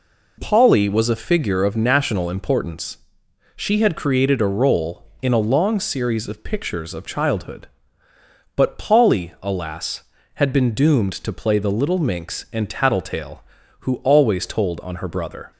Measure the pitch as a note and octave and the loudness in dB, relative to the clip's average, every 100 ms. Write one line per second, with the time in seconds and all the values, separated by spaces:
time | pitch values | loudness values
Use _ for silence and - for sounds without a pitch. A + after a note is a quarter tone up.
0 | _ _ _ - - G#3+ B3 A#2+ G2+ G#2 | _ _ _ -12 0 6 6 6 4 2
1 | A#2 A2+ - E3+ A#2 F#2 G2+ A2 A#2 C#3 | 0 -2 0 0 0 0 0 0 2 0
2 | - G2+ F2 F#2+ - C3 E2+ D#2 - - | 0 -2 -2 -4 -2 -2 -2 -10 -12 -14
3 | _ _ _ _ _ - - G#3 G#3+ D#3+ | _ _ _ _ _ -10 -2 2 2 0
4 | C#3+ B2+ C3+ C3 G2+ G2 C3+ F#2+ D#2+ F2+ | 0 2 2 2 0 2 2 2 -2 -8
5 | - - B2+ A#2+ G#2+ C3+ G3 G#3+ - C3+ | -18 -6 0 2 2 2 2 -2 -4 -4
6 | B2 A2+ A#2+ - - G#3 - E2+ E2 D#2+ | -2 -2 -4 -10 -6 -4 -4 -6 -6 -10
7 | - - D3+ G2 - A#1 - _ _ _ | -8 -4 -2 -2 -4 -14 -16 _ _ _
8 | _ _ _ _ _ - C3+ - - A3 | _ _ _ _ _ 0 0 0 2 6
9 | A#3 G#2+ E2 - G2 F#2 D#2+ D#2 - - | 6 4 -2 -8 -4 -4 -4 -8 -10 -10
10 | _ _ _ - C#3+ C3 B2+ G#2 D3+ C#3 | _ _ _ -4 0 2 2 2 2 4
11 | G2 - - F#2 A2 G#2+ G2 G#2 D3 F3+ | 2 -2 -8 -4 0 2 0 0 0 0
12 | C#3 F2 E2 - - A2+ G#2 - C3+ F#2+ | 0 -2 -6 -12 -8 -6 -6 0 0 0
13 | - E2 C#2+ D2 - _ _ _ - B2+ | -2 -8 -8 -14 -18 _ _ _ -6 -2
14 | C3 D3 B2+ F#2 - - G2 E2+ F2+ F2 | 4 4 4 0 -2 -2 -2 -4 -8 -8
15 | F2+ F#2 D#2+ E2+ - | -6 -6 -6 -10 -16